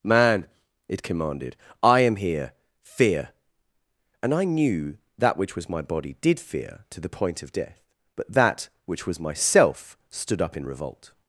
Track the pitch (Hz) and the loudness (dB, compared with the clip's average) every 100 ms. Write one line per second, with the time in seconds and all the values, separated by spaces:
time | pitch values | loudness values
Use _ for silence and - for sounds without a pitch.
0 | 104 117 117 104 82 _ _ _ - 95 | 4 6 6 4 -4 _ _ _ -10 -8
1 | - 85 78 71 64 - - - 117 123 | -4 -4 -4 -6 -10 -14 -20 2 4 6
2 | 123 101 95 80 65 _ _ _ - - | 4 0 -2 -4 -6 _ _ _ -20 2
3 | 117 80 62 _ _ _ _ _ _ _ | 2 2 -6 _ _ _ _ _ _ _
4 | _ _ 120 160 190 160 147 85 73 73 | _ _ -2 0 0 0 0 0 -6 -12
5 | _ - 120 - 95 - 85 85 71 80 | _ 0 0 0 -4 -6 -6 -8 -4 -6
6 | 71 67 165 165 - 71 - - _ - | -6 -2 0 0 -4 -8 -8 -14 _ -12
7 | 85 - 92 80 71 95 - - _ _ | -12 -4 -6 -6 -8 -8 -8 -12 _ _
8 | _ - - 131 117 - - _ - 85 | _ -12 -2 4 4 2 -14 _ -8 -6
9 | - 82 78 76 - 202 101 - - - | -6 -6 -6 -4 4 6 6 2 -18 -20
10 | _ - - 98 80 78 67 67 71 - | _ -12 -6 -2 -2 -4 -10 -8 -10 -10
11 | - _ | -20 _